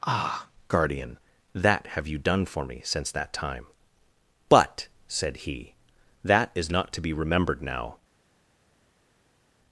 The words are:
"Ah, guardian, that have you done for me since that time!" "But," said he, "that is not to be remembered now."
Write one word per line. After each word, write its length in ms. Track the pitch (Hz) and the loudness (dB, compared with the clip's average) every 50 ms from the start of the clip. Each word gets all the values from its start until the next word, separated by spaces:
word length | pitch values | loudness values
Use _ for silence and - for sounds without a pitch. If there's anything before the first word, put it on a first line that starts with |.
| - | 0
"Ah, 440 | - 117 - 78 76 - - - _ _ - - | 0 -2 0 -2 -4 -4 -6 -10 _ _ -20 -6
guardian, 500 | _ - 87 80 73 71 67 64 60 58 - _ _ _ _ _ _ _ | _ 2 2 2 2 -2 -6 -8 -10 -14 -18 _ _ _ _ _ _ _
that 340 | 95 90 104 104 - - | 0 2 2 2 2 -4
have 200 | - - 85 73 | -6 -8 -6 -4
you 100 | 76 76 | -4 -6
done 280 | 73 69 90 90 98 92 | -2 0 2 2 2 0
for 200 | - - 78 69 | 0 -4 -6 -6
me 160 | 64 60 62 - | -6 -10 -10 -8
since 280 | - - 80 69 - | -4 -4 -4 -4 -4
that 220 | - 73 73 - - | -6 -6 -6 -6 -8
time!" 320 | - - 73 65 60 62 - _ _ _ _ _ _ _ _ _ _ _ _ _ _ _ _ | -6 -6 -6 -6 -8 -12 -18 _ _ _ _ _ _ _ _ _ _ _ _ _ _ _ _
"But," 380 | 151 120 76 - - - - - _ _ - | 8 8 8 4 -4 -16 -16 -16 _ _ -14
said 300 | - - - - 76 69 | -8 -6 -4 -4 -4 -6
he, 360 | - - 78 69 62 - - _ _ _ _ _ _ _ _ _ _ - | -6 -10 -10 -10 -10 -12 -18 _ _ _ _ _ _ _ _ _ _ 2
"that 280 | 95 101 107 117 - - | 4 4 4 4 0 -4
is 140 | 90 82 78 | -4 -2 0
not 220 | 87 92 - - - | 0 0 0 -2 -8
to 80 | - | -6
be 120 | 80 82 78 | -4 -4 -2
remembered 480 | 76 80 78 85 90 90 76 71 69 | -2 0 2 4 4 4 2 0 -4
now." 380 | 73 67 64 62 58 60 - _ _ _ _ _ _ _ _ _ _ _ _ _ _ _ _ _ _ _ _ _ _ _ _ _ _ _ _ _ _ _ _ _ _ _ | -4 -6 -6 -6 -6 -8 -12 _ _ _ _ _ _ _ _ _ _ _ _ _ _ _ _ _ _ _ _ _ _ _ _ _ _ _ _ _ _ _ _ _ _ _